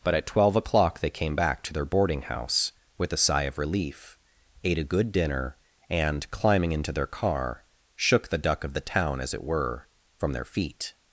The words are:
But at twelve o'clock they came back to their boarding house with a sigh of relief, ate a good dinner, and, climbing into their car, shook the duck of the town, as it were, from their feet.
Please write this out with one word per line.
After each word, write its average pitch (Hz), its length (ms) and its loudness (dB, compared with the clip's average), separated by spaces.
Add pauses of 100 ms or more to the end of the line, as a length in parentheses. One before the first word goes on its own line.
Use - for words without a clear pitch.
But 87 120 2
at 78 100 0
twelve 104 300 4
o'clock 104 440 4
they 78 100 -2
came 78 260 -4
back 76 300 0
to - 80 -10
their 76 120 -2
boarding 82 380 2
house - 500 -2 (240)
with 90 160 -2
a 80 60 -2
sigh 71 240 4
of 69 160 -4
relief, 76 600 -4 (460)
ate 87 140 2
a 80 60 -2
good 98 280 0
dinner, 71 440 0 (320)
and, 76 420 -2
climbing 92 420 2
into 76 200 -2
their 71 140 -2
car, 65 580 -4 (320)
shook - 320 2
the 82 100 -2
duck 78 260 0
of 69 100 -6
the 73 60 -2
town, 76 400 -2
as 64 140 -4
it 52 80 -8
were, 67 460 -4 (280)
from 73 160 -2
their 62 120 -4
feet. - 500 -6 (180)